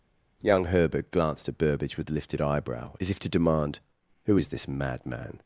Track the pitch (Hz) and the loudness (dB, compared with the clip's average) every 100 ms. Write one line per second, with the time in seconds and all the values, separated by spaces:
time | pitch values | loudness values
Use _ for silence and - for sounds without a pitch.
0 | _ _ _ _ 104 95 87 92 82 71 | _ _ _ _ 2 2 4 4 4 0
1 | - 92 78 71 - - 78 71 71 - | -2 0 2 0 -6 0 0 2 -4 -6
2 | 76 76 - - 73 71 - 60 64 - | -4 -4 -4 -2 0 0 -2 -8 -10 -6
3 | 95 98 85 85 82 80 73 71 _ _ | -4 -2 0 2 4 2 0 -6 _ _
4 | _ _ - 98 71 - - 69 67 62 | _ _ 2 2 2 -4 -4 -4 -4 -4
5 | 64 60 - - | -8 -10 -10 -14